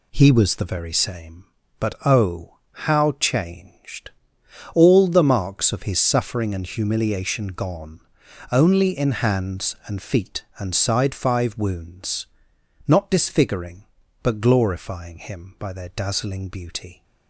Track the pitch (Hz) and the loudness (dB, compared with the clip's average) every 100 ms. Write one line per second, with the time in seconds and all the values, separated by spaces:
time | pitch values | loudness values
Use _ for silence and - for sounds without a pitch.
0 | _ - 143 117 95 - 92 90 82 82 | _ 6 6 8 2 0 -6 -6 -6 -4
1 | - 90 80 82 - _ _ _ 110 - | -4 -8 -16 -20 -20 _ _ _ -6 -4
2 | 143 135 98 85 85 _ _ - - 151 | 2 4 4 -2 -14 _ _ -10 -2 2
3 | 151 143 - 117 85 87 - _ - - | 2 0 -4 -4 -6 -12 -20 _ -18 -18
4 | - _ _ _ _ - - 170 170 185 | -18 _ _ _ _ -20 -4 6 8 8
5 | 190 175 147 120 92 98 - 104 - 90 | 6 4 4 2 -2 -4 -4 -4 -4 -2
6 | - 131 - 120 110 98 90 - 104 110 | 0 0 -2 -4 -4 -4 -6 -4 -2 0
7 | 110 98 92 - 101 87 95 85 78 80 | 0 -2 -4 -6 -8 -6 -6 -6 -12 -18
8 | _ _ _ - - 123 165 190 190 180 | _ _ _ -20 -2 4 4 4 2 0
9 | 143 127 113 95 95 95 - - - 101 | -2 0 0 0 -4 -6 -8 -10 -8 -10
10 | - 120 92 - _ - 98 90 - 117 | -2 -2 -2 -14 _ -10 -4 -2 0 2
11 | 139 - 131 123 120 110 104 87 82 90 | 0 0 -2 0 -2 -2 -4 -4 -10 -14
12 | - - - _ _ _ _ _ - 170 | -10 -10 -10 _ _ _ _ _ 2 2
13 | - 185 - - 123 95 87 90 - _ | 4 -2 0 0 0 0 -8 -16 -20 _
14 | _ _ 127 107 117 127 110 85 - 90 | _ _ -2 2 4 4 2 -2 -8 -10
15 | 85 82 - 90 90 _ 101 95 87 - | -12 -16 -14 -14 -14 _ -10 -10 -10 -6
16 | 98 - 104 95 95 92 85 - 92 - | -4 -4 -6 -6 -8 -8 -10 -12 -14 -20
17 | _ _ | _ _